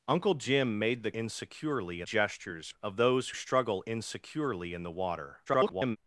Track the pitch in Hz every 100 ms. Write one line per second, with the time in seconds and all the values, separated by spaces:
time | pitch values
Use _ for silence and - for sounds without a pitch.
0 | - 165 202 156 120 139 127 104 110 120
1 | 107 113 113 - 110 - 151 135 90 87
2 | 87 110 104 - 101 82 - - 107 98
3 | 123 127 - - - 131 117 95 113 113
4 | - - - 156 143 95 87 87 85 85
5 | 92 80 71 - - 135 135 90 131 110